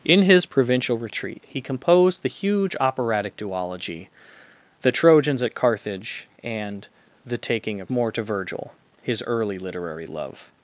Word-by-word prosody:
In 180 +5 +7
his 185 -2 +8
provincial 125 -2 +2
retreat 115 -2 -7
he 135 - -7
composed 175 +8 +3
the - - 0
huge 195 -2 -1
operatic 115 -6 0
duology 90 -3 -6 0.7
'The 130 - +4
Trojans 150 -3 +5
at 120 - -2
Carthage,' 105 -4 -2 0.2
and 105 -3 -7 0.4
'The 120 0 -4
Taking 110 -3 -2
of 95 - -11
More 120 -3 0
to 115 - -3
Virgil, 100 -4 -6 0.3
his - - -2
early 110 -5 -2
literary 85 -3 -8
love. - - -10
115 Hz, 140 wpm, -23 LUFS, 100-135 Hz, 0.7 s, his